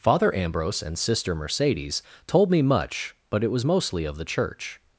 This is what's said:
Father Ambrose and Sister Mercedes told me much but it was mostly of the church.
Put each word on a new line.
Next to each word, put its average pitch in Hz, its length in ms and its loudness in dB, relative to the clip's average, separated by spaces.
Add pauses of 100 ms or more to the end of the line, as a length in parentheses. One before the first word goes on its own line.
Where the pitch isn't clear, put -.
Father 175 320 4
Ambrose 85 480 -2
and 80 160 -6
Sister 107 380 -2
Mercedes 76 640 -2 (240)
told 185 240 4
me 160 140 4
much 120 500 0 (160)
but 107 140 0
it 113 80 0
was 120 140 -2
mostly 139 420 0
of 73 100 -6
the 80 80 -8
church. - 560 -6 (200)